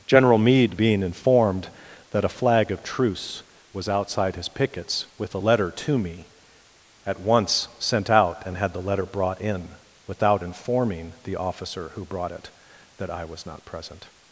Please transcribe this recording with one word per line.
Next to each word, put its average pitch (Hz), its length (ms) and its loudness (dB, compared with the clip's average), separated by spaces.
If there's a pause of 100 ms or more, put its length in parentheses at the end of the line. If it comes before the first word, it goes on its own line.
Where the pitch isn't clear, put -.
General 131 320 8
Meade 117 400 4
being 110 260 4
informed 95 640 2 (420)
that 101 140 0
a - 40 2
flag 117 420 2
of 92 120 -6
truce - 600 -4 (300)
was 95 140 -8
outside 98 480 -2
his 92 140 -8
pickets - 580 -4 (100)
with 104 160 -8
a 98 60 -4
letter 101 340 2
to 143 280 -2
me, 90 280 -6 (800)
at 95 160 -6
once 107 480 0 (100)
sent 107 300 -2
out 101 360 4
and 90 120 -8
had 95 160 -2
the 90 80 -8
letter 98 240 -2
brought 92 360 -4
in 95 300 -4 (360)
without 101 360 2
informing 87 680 -4 (120)
the 95 100 -6
officer 90 600 -8
who 101 100 -10
brought 90 280 -6
it 85 200 -16 (460)
that 92 120 -8
I 85 160 -8
was 82 200 -14
not 80 200 -16
present. - 420 -16 (240)